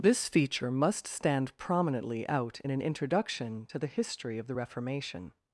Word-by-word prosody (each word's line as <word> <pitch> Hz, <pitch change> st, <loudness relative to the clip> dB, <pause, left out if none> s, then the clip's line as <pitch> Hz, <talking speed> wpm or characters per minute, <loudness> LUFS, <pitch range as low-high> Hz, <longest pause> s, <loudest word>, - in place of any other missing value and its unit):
This 225 Hz, +6 st, +7 dB
feature 140 Hz, -5 st, +3 dB
must 150 Hz, +10 st, +3 dB
stand 135 Hz, -5 st, +1 dB
prominently 125 Hz, -10 st, 0 dB
out 125 Hz, -6 st, 0 dB
in 140 Hz, -, -2 dB
an 135 Hz, 0 st, 0 dB
introduction 145 Hz, -, -1 dB
to -, -, -6 dB
the 155 Hz, -, -1 dB
history 145 Hz, -, -3 dB
of 115 Hz, -1 st, -6 dB
the 130 Hz, -, -5 dB
Reformation. 120 Hz, -, -5 dB
135 Hz, 165 wpm, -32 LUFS, 120-155 Hz, -, This